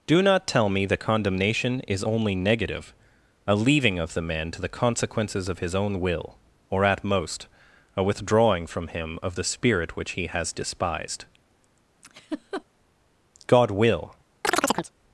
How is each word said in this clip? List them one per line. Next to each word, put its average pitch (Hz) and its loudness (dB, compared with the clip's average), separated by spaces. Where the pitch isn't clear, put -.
Do 160 6
not 190 4
tell 110 2
me 98 2
the 98 2
condemnation 110 0
is 98 -4
only 107 0
negative 92 0
a 101 4
leaving 120 4
of 82 -2
the 90 -2
man 82 -4
to - -12
the 90 -4
consequences 107 -2
of 92 -6
his 87 -4
own 98 -2
will, 87 -2
or 95 2
at 98 2
most 98 -2
a 98 0
withdrawing 101 2
from 85 -6
him 80 -6
of 90 -6
the 92 -6
Spirit 90 0
which - -8
he 87 -4
has 82 -4
despised. - -6
God 120 6
will 98 0